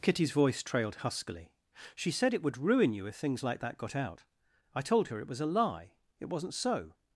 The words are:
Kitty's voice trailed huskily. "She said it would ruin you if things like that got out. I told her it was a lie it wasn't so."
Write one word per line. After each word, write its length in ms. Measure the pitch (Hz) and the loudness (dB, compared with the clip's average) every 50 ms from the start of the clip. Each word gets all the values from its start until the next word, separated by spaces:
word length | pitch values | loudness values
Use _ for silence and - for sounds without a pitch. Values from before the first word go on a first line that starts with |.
Kitty's 300 | - 196 175 - 165 139 | 4 2 4 4 2 2
voice 320 | - 147 143 135 120 - - | 6 6 6 6 4 0 -6
trailed 320 | - - 127 113 107 - | -2 0 0 0 0 -4
huskily. 580 | - - 123 - - - - 87 85 82 - _ _ _ _ _ - - - - | -4 -4 -4 -4 -4 -8 -8 -10 -10 -14 -18 _ _ _ _ _ -20 -20 -18 -12
"She 160 | - - 175 | -4 -4 -2
said 220 | - - 247 262 233 | 0 2 2 2 2
it 100 | 202 160 | 2 0
would 140 | 143 113 | -2 -2
ruin 360 | 123 139 190 247 269 214 131 107 | 0 2 4 6 6 6 4 4
you 120 | 101 95 | 0 -6
if 80 | 104 107 | -8 -6
things 280 | - - 143 131 113 - | -2 -2 -2 0 0 -2
like 160 | 123 123 - | -2 -2 -2
that 180 | - 120 - | -6 -8 -6
got 180 | - 117 104 - | -6 -8 -4 -4
out. 280 | 139 135 98 82 - _ _ _ _ _ _ _ _ _ _ _ | -4 -4 -4 -6 -12 _ _ _ _ _ _ _ _ _ _ _
I 80 | 131 | -6
told 260 | 139 - 226 233 180 | 0 4 4 4 4
her 120 | - 117 107 | 2 -4 -6
it 80 | - | -6
was 140 | - 127 120 | -6 -6 -4
a 40 | 156 | -2
lie 480 | 156 170 220 233 180 - 82 85 98 _ _ _ _ _ _ | 0 2 2 2 2 0 -6 -12 -18 _ _ _ _ _ _
it 100 | - - | -8 -6
wasn't 240 | 175 156 165 180 175 | -4 -4 -4 -6 -6
so." 400 | - - 247 226 131 82 78 - _ _ _ _ | -2 0 0 0 0 -4 -8 -16 _ _ _ _